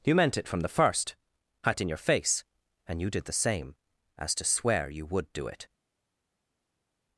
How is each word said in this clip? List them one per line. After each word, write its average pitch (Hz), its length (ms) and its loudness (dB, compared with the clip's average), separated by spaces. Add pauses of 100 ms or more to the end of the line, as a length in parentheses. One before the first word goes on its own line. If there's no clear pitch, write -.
You 151 120 4
meant 175 220 4
it - 100 -4
from 90 140 0
the 82 140 -4
first; - 400 2 (480)
I 113 100 2
it 110 120 0
in 92 80 0
your 76 120 -4
face, - 420 0 (440)
and 85 120 -4
you 95 120 -2
did - 140 -2
the - 80 -8
same 80 420 -2 (420)
as 78 180 -4
to - 100 -8
swear 90 440 0
you 76 160 -8
would 85 280 -2
do 69 140 -6
it. - 200 -12 (1500)